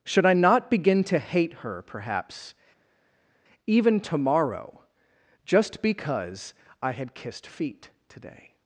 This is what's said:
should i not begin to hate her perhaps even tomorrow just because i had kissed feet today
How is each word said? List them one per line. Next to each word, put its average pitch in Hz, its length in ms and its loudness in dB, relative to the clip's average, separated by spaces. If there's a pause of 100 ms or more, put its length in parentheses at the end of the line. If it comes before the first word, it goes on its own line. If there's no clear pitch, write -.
should - 220 2
i 185 80 6
not 185 360 4
begin 190 360 2
to 180 140 0
hate 170 360 -2
her 95 260 -12
perhaps 104 720 -10 (1120)
even 220 340 4
tomorrow 139 800 -2 (640)
just - 380 0
because 117 720 -4 (260)
i 131 120 -4
had 127 220 -10
kissed - 320 -14
feet - 460 -10 (180)
today - 420 -20 (160)